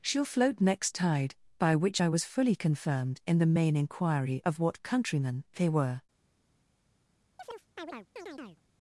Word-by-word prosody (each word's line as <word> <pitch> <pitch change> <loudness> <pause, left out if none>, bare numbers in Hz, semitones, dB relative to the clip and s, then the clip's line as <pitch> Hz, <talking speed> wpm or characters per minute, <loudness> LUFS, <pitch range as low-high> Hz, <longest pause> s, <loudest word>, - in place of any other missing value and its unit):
she'll 285 0 0
float 260 -4 +1
next 190 0 +2
tide;" 150 -6 0 0.2
by 160 -3 +4
which 190 +4 +1
I 175 -1 +3
was 165 0 +1
fully 255 -5 +1
confirmed 140 -6 -2
in 170 0 +3
the 165 - +4
main 165 -2 +3
inquiry 145 -3 -2
of 175 -3 -1
what 165 0 -2
countrymen 145 - -2
they 175 -2 0
were. 135 -5 -1
165 Hz, 130 wpm, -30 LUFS, 145-185 Hz, 0.2 s, by